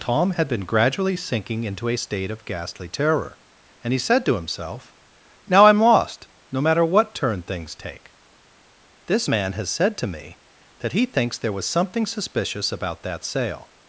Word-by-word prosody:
Tom 160 +10 +1
had 165 -3 0
been 120 -8 -3
gradually 130 - +2
sinking 115 - -4
into 105 +1 -5
a 120 - 0
state 100 -5 -3
of 110 0 -9
ghastly 85 0 -8
terror, 150 - -1 0.4
and 120 - -3
he 130 - +2
said 240 - +2
to - - +2
himself, - - -8 0.5
now: 200 +1 +9
"I'm 210 0 +8
lost, 230 +1 +4 0.2
no 130 - -2
matter 160 +3 +4
what 215 +6 +3
turn 110 - -1
things 85 -3 -8
take! - - -14 0.9
This - - +1
man 95 -3 0
has 100 -2 -4
said 200 +5 +1
to - - -3
me 80 -4 -12 0.4
that - - -4
he 245 +5 +3
thinks 120 - -1
there 110 -3 -3
was 95 - -3
something 195 +6 0
suspicious 210 -2 -3
about - - -6
that - - -7
sale. - - -4
130 Hz, 175 wpm, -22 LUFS, -, 0.9 s, now